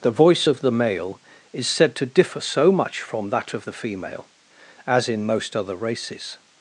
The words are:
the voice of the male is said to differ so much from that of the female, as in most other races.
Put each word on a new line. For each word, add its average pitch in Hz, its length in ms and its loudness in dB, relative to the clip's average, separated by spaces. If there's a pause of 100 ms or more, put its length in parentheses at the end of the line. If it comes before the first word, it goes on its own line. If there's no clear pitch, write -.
the 123 100 2
voice 160 360 6
of 143 160 0
the 127 100 2
male 98 480 -2 (320)
is 131 160 -6
said - 280 2
to 139 100 -4
differ 147 340 2
so 156 320 4
much - 300 -2
from 104 280 -8
that - 240 -4
of 104 120 -10
the 104 100 -12
female, 92 540 -10 (580)
as 123 240 2
in 107 160 -2
most 110 320 -2
other 98 180 -6
races. - 640 -8 (220)